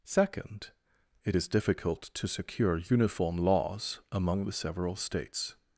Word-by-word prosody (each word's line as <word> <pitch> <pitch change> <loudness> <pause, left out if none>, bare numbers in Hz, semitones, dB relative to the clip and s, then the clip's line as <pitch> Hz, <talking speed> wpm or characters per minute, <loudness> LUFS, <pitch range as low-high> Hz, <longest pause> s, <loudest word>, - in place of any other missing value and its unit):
Second, 195 - 0 0.5
it 100 -3 +2
is 90 -1 +2
difficult 105 0 0
to - - -2
secure 85 - 0
uniform 90 -3 +2
laws 95 +3 +2
among 95 0 +1
the 100 - -4
several 90 +1 -3
states. - - -3
95 Hz, 125 wpm, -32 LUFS, 85-105 Hz, 0.5 s, it